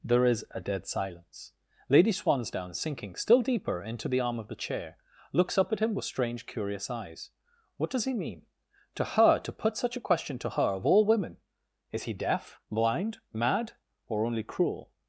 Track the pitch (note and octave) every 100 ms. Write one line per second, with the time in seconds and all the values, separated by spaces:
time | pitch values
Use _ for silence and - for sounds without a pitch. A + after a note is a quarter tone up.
0 | A2+ B2 B2 A2+ - F#2+ F2 G2 - G#2+
1 | G2 F2 _ - - _ _ _ _ C#3
2 | G3 - F3 C3+ A2+ F#2+ F2+ F2 D#3 D3
3 | G2+ F2+ - B3+ B3 B3 - F2+ G2+ A2+
4 | C3 B2+ B2 A#2 G#2 A2 - B2+ E2+ -
5 | _ - - - F3+ - - - A#3 F3+
6 | - - A#2+ A#2+ - - G2+ G2+ - A#2
7 | F#2 E2 - _ _ _ _ - D#3 B3+
8 | C4 B3 D3 E2+ _ _ _ _ _ -
9 | B2 - A3 G#2 - - A3 - A#3+ A#3+
10 | - E3 - B2+ A2+ - A#2+ F#2+ A#2 G3
11 | G#3 A3+ G#2 E2+ _ _ _ _ _ A2+
12 | - G2 G2+ F3+ - - _ G#2+ A2+ B2+
13 | G#3+ - _ A2 A#2 F#3+ A#3 _ _ _
14 | _ G#2+ A#2 A2+ G#2+ - E3+ E2+ - _